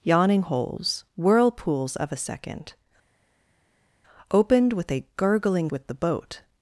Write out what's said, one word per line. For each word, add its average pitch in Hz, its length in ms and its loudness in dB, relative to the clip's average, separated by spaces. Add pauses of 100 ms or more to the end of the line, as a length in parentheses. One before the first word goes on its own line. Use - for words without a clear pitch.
Yawning 185 380 4
holes, - 640 -4 (100)
whirlpools 185 800 2
of 147 160 -4
a 135 60 -6
second, - 560 -12 (1600)
opened 240 420 4
with 175 160 -6
a 135 160 -4 (120)
gurgling 190 520 0
with 139 180 -6
the 131 80 -8
boat. - 480 -6 (200)